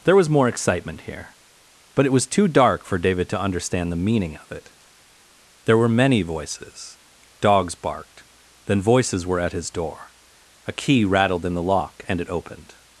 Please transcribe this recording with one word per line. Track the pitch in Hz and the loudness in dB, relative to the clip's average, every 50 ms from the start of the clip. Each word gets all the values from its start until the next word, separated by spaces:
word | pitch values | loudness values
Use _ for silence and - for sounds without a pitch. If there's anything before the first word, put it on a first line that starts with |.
| _ | _
There | 160 185 | 6 6
was | 196 180 151 | 6 4 4
more | 151 143 131 | 4 4 2
excitement | 120 107 - - - 92 87 - 80 78 78 | 2 0 -2 -2 -2 -2 -2 -6 -10 -14 -12
here, | - - 76 - - - - _ _ _ _ _ _ _ _ _ _ _ _ | -14 -14 -14 -14 -16 -18 -20 _ _ _ _ _ _ _ _ _ _ _ _
but | 139 139 | 0 2
it | 135 | 4
was | 135 127 - | 2 2 0
too | - - - 208 | 2 2 2 2
dark | 190 139 143 127 110 92 - - | 4 4 4 4 4 2 0 -4
for | - 98 | -4 -4
David | 87 85 92 92 90 87 - | 0 0 0 0 0 -2 -2
to | - 92 | -2 -4
understand | 98 98 90 87 - - - 90 87 87 | -2 -4 -4 -4 -4 -4 -4 -2 -2 -2
the | 87 85 90 | -4 -2 0
meaning | 104 117 110 92 80 76 | 0 0 0 -2 -4 -8
of | - - - | -14 -16 -16
it. | - - - - _ _ _ _ _ _ _ _ _ _ _ _ _ _ _ _ _ _ _ | -16 -16 -16 -20 _ _ _ _ _ _ _ _ _ _ _ _ _ _ _ _ _ _ _
There | - 113 | 2 4
were | 113 117 117 | 4 4 2
many | 113 117 131 135 131 107 87 | 4 4 4 4 2 2 0
voices; | 82 82 78 73 - - - - - - - - - - _ _ _ _ _ _ _ _ _ | -2 -6 -8 -8 -10 -12 -14 -14 -18 -18 -18 -20 -20 -20 _ _ _ _ _ _ _ _ _
dogs | - 107 101 98 90 87 - | 2 4 4 4 2 -2 -8
barked. | - - 87 73 78 - _ _ - - _ _ _ _ _ _ _ _ | -8 -8 -8 -8 -8 -14 _ _ -20 -20 _ _ _ _ _ _ _ _
Then | - 101 101 | -2 -2 0
voices | 90 110 120 131 120 - - 95 85 | 4 4 4 4 2 0 -4 -6 -4
were | 90 92 87 | -2 -2 -2
at | 87 82 - | -2 -4 -4
his | 87 82 - | -6 -10 -8
door, | - 87 82 78 - - - - - _ _ _ _ _ _ _ _ _ _ | -8 -6 -8 -8 -8 -12 -20 -20 -20 _ _ _ _ _ _ _ _ _ _
a | - | -12
key | - - - - 139 123 107 | -10 -6 0 2 2 4 4
rattled | 95 98 95 98 92 92 85 82 | 2 2 2 2 2 0 -4 -4
in | 90 90 | -4 -4
the | 87 | -2
lock, | 85 92 98 95 92 - - - - | 0 0 0 0 0 -4 -12 -16 -6
and | - 98 87 | -6 -4 -4
it | 85 - | -4 -6
opened. | 90 82 - - - - 73 - - - _ _ _ _ | -6 -8 -8 -8 -18 -18 -20 -20 -20 -20 _ _ _ _